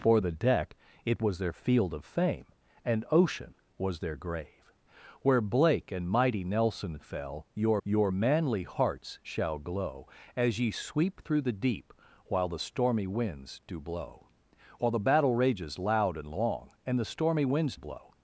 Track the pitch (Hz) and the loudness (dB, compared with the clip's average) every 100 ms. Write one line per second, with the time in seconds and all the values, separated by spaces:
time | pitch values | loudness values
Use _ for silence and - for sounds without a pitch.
0 | 113 113 92 80 120 110 78 - - - | 6 6 4 0 2 2 0 -10 -20 -6
1 | - 117 110 90 90 - - 123 92 78 | -2 0 0 0 -4 -2 2 4 2 -4
2 | - - 175 82 - _ _ _ - 113 | -6 -2 -2 -2 -10 _ _ _ -2 -2
3 | - 160 175 - - - _ - 95 82 | 2 4 4 0 -12 -18 _ -4 -4 -2
4 | 82 73 87 85 76 _ _ _ _ - | -6 -6 -6 -6 -8 _ _ _ _ -20
5 | - - 135 127 104 123 165 107 - 92 | -20 -2 2 2 2 2 4 2 -2 -4
6 | 87 113 131 110 90 107 113 - 92 76 | 0 2 2 0 -2 2 0 0 -8 -8
7 | - 78 69 76 - - 110 107 101 107 | -8 -8 -6 -10 -10 -2 2 2 2 2
8 | 101 92 117 156 156 104 87 - 120 71 | 2 2 2 2 0 -2 -4 -2 0 -2
9 | - - - - 85 76 78 92 87 67 | -12 -16 -8 -4 -2 -2 -4 -4 -4 -8
10 | - - - - 120 107 120 - - 147 | -18 -20 -12 -2 0 0 -2 -2 -6 -2
11 | 185 - - 151 127 101 131 85 - - | -2 -4 -2 0 0 -2 -2 -2 -8 -20
12 | - - - 95 92 85 - - 123 113 | -20 -20 -2 0 0 -2 -6 0 2 2
13 | 95 107 113 71 69 - - 87 78 85 | 0 -2 -4 -6 -14 -18 -10 -10 -6 -8
14 | 64 - - _ _ _ - - 120 110 | -8 -14 -20 _ _ _ -20 -2 0 2
15 | 104 151 139 117 131 98 78 87 95 110 | 4 4 4 4 2 2 -6 -4 0 2
16 | 101 78 76 80 117 69 - _ - 123 | 0 -2 -8 -2 -2 -4 -10 _ -4 -2
17 | 113 - 160 160 135 143 151 - 76 65 | -2 -2 0 2 0 0 -2 -4 -12 -12
18 | - _ | -14 _